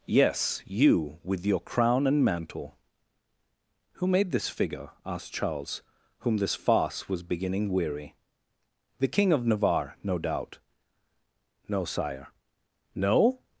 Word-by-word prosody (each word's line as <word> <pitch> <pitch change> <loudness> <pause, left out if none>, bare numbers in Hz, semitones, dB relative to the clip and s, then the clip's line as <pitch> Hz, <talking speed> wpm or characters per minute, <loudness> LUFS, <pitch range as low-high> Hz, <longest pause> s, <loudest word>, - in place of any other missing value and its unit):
"Yes, - - +3
you, 90 - +3
with 95 0 -3
your 100 -3 +2
crown 120 +8 +2
and 145 +1 +4
mantle?" 85 -3 -3 1.2
"Who 180 - -2
made 185 0 +3
this - - 0
figure?" - - -4 0.2
asked - - -7
Charles, - - -4 0.4
whom 115 -2 +1
this 100 -5 0
farce - - +1
was 95 -3 -3
beginning 95 +4 -2
weary; 75 -6 -2 0.8
"the 135 - +3
King 200 +5 +3
of 135 -7 +3
Navarre, 110 -3 +1
no 95 -3 -1
doubt?" 80 - -4 1.1
"No, - - -1
sire." 65 0 -5 0.7
"No? 225 - +4
100 Hz, 125 wpm, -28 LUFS, 90-135 Hz, 1.2 s, and